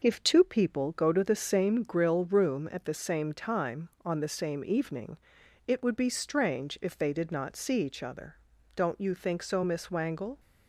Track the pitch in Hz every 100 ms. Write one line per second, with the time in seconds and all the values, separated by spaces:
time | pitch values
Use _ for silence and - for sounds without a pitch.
0 | 240 - - 320 370 233 180 147 139 -
1 | 160 170 196 214 - 196 196 233 208 175
2 | 170 175 175 202 175 135 156 180 - 156
3 | - 160 151 151 - 226 135 127 165 _
4 | 175 156 151 - 156 143 - 226 - 131
5 | - - _ - - _ - 247 240 226
6 | 254 - - 294 214 127 143 - 180 -
7 | 147 147 165 156 135 - - 254 143 -
8 | 123 - - - _ _ _ - 170 -
9 | 196 180 185 175 - 190 180 170 - 175
10 | 160 160 202 277 _ _